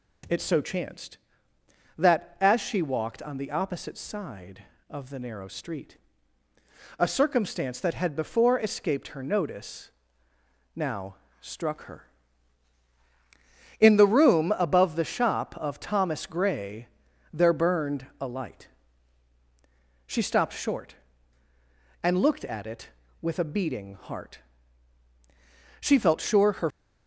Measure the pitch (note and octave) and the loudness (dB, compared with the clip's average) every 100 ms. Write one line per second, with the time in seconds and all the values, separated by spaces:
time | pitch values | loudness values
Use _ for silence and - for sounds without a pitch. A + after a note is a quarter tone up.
0 | _ _ - E3+ - D#3+ - F#3 C#3+ - | _ _ -4 -4 2 0 0 -6 -8 -12
1 | - - _ _ _ _ _ _ _ - | -18 -20 _ _ _ _ _ _ _ 2
2 | F3 D#3+ - - G3 A3+ - G3+ D3 B2 | 4 4 0 2 4 4 0 -2 0 -2
3 | A2+ - D3+ C#3 C#3 D3+ F#3+ F3 - - | -4 -8 -12 -8 -4 -4 -4 -6 -10 -12
4 | - G#3 F3 G2 F2+ F#2 - _ _ D3 | -12 -10 -10 -12 -14 -18 -20 _ _ -14
5 | B2+ C3+ B2 G#2+ F#2+ - - D#3 - - | -10 -10 -8 -8 -10 -12 -10 -10 -10 -20
6 | _ _ _ _ _ _ _ _ - - | _ _ _ _ _ _ _ _ -20 -2
7 | E3+ - C#4+ C4 G3 - C3 A#2+ F3 A#2+ | -2 2 2 2 -2 -4 -4 -2 -4 -2
8 | F3 D3 D#3 A#3 A#3+ B3 G#3 - F3 C#3+ | -2 -2 -2 2 2 2 -2 -4 -2 -2
9 | - C#3+ C3 G#3 C#3+ G#2+ - - - _ | -4 -10 -2 -2 -2 -8 -14 -18 -20 _
10 | _ _ _ _ _ _ _ - C#3+ G#2+ | _ _ _ _ _ _ _ -6 -4 -4
11 | F#2+ - _ _ - - D#3+ D3+ - - | -8 -14 _ _ -18 -6 -6 -6 -12 -16
12 | - _ _ _ _ _ _ _ _ _ | -18 _ _ _ _ _ _ _ _ _
13 | _ _ _ _ _ _ - - A3 G#3 | _ _ _ _ _ _ -20 6 6 8
14 | G3+ A#3 D#4 E3+ E3 G3+ E3+ F3+ F#3 D#3 | 6 8 6 6 2 0 4 4 4 2
15 | D#3 - A#3 A#2 B2+ - D3+ C3+ - G#3 | -4 0 0 0 -4 -6 -6 -6 -4 -2
16 | F#3 D#3 - E3 G3 C3+ G2+ G#2+ A#2 _ | 0 -4 -6 -2 0 -2 -6 -10 -14 _
17 | _ _ _ D3+ E3+ D3+ E3+ F3 C#3+ C#3+ | _ _ _ 2 4 4 2 0 -2 -4
18 | C3+ _ C3 B2+ G#2+ - - _ _ _ | -8 _ -8 -6 -10 -12 -20 _ _ _
19 | _ _ _ _ _ _ _ _ _ _ | _ _ _ _ _ _ _ _ _ _
20 | _ - - G#3+ D#3+ - - C#3 - - | _ -4 0 0 0 -4 -6 -6 -10 -20
21 | _ _ _ _ _ _ _ _ _ _ | _ _ _ _ _ _ _ _ _ _
22 | F3+ F3+ C4+ D4+ - A2 G#2+ A#2 - _ | 0 2 2 0 -8 -8 -8 -12 -16 _
23 | _ _ E3 E3 D#3 F3 F3 A#2+ G2 G2 | _ _ -6 -4 -4 -2 -2 -4 -10 -16
24 | - A2 - - _ _ _ _ _ _ | -10 -10 -10 -20 _ _ _ _ _ _
25 | _ _ _ _ _ _ - - - C#4 | _ _ _ _ _ _ -20 -12 2 4
26 | A3+ - - G#3 G#3 - D#3 - _ _ | 4 2 2 4 4 2 -4 -6 _ _